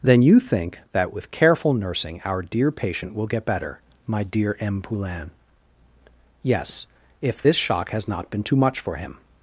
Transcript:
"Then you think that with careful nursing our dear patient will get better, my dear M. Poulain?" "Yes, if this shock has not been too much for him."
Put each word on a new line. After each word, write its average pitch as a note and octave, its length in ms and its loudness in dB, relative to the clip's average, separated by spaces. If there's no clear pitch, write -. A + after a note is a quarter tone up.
"Then B2 180 8
you F3 180 8
think F2 400 -4
that F#2 200 0
with - 180 -12
careful D#3+ 420 4
nursing F2 520 -4
our F#2+ 160 -4
dear A#2 300 -2
patient - 420 -6
will G#2 140 -4
get A2 180 -4
better, E2 360 -4
my G#2+ 160 -2
dear G#2 360 -2
M. G2+ 220 -4
Poulain?" F2+ 500 -8
"Yes, - 460 0
if B2+ 220 -2
this D#3 160 4
shock F2+ 340 -2
has A2 160 -4
not F2 240 -6
been G#2 120 -4
too - 120 0
much C3 240 2
for E2+ 160 -6
him." - 240 -12